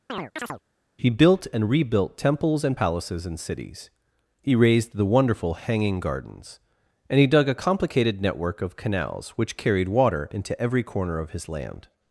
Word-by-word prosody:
He - - +3
built 165 +11 +5
and 110 -2 0
rebuilt 120 - +1
temples 150 +1 +1
and 135 -3 0
palaces 85 -6 -3
and 80 -2 -9
cities; - - -10 0.5
he 135 -2 +2
raised 115 -1 +4
the 105 0 0
wonderful 110 -6 +2
Hanging 105 +1 -2
Gardens; 65 -7 -8 0.5
and 135 - +3
he 140 - +8
dug 145 +1 +5
a 135 - +2
complicated 130 - 0
network 90 -2 -3
of 90 -1 -7
canals 95 -4 -4
which - - -3
carried 95 -1 0
water 110 - +2
into 100 -3 -6
every 120 +2 0
corner 90 -7 -5
of 80 - -9
his - - -9
land. - - -10
110 Hz, 160 wpm, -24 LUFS, 95-130 Hz, 0.5 s, he